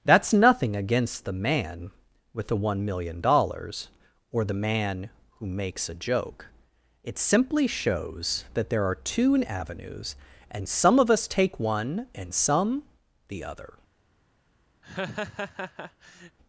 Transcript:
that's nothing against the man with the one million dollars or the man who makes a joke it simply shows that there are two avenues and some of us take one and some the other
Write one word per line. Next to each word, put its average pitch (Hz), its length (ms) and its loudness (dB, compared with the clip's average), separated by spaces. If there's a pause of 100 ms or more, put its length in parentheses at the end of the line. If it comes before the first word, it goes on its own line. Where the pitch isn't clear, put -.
that's 170 300 6
nothing 202 420 6
against 113 500 -2
the 98 80 -4
man 95 580 -4 (420)
with 110 140 -6
the 120 80 0
one 101 280 0
million 87 380 -4
dollars 87 680 0 (420)
or 113 120 0
the 101 100 -2
man 101 580 -2 (260)
who 113 80 -10
makes 95 440 -4
a 85 60 -8
joke - 520 -4 (560)
it - 160 -10
simply 262 480 4
shows 82 760 -4 (100)
that 113 140 -2
there 107 160 0
are 92 100 0
two 269 480 2
avenues 92 720 -8 (340)
and 101 180 -6
some 208 320 6
of 240 100 4
us 226 180 4
take - 320 0
one 113 560 -2
and 85 180 -10
some 208 500 2 (440)
the 90 160 -10
other - 340 -12 (2750)